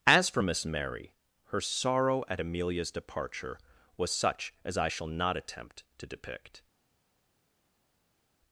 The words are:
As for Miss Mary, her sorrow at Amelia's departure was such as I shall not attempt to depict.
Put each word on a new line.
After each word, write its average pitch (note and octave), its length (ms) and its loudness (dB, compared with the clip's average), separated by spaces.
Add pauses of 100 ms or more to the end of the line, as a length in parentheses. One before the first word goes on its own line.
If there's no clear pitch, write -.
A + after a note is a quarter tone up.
As E3+ 220 8
for - 120 2
Miss F2+ 260 2
Mary, C#2+ 480 -4 (340)
her G#2 120 -2
sorrow C3 680 2
at F2+ 100 -4
Amelia's F2 520 -2
departure - 680 -8 (380)
was F2 160 0
such - 420 -2 (100)
as F#2 140 -2
I E2 140 2
shall - 180 -4
not E2+ 300 0
attempt - 480 -12 (140)
to - 60 -10
depict. - 560 -12 (1900)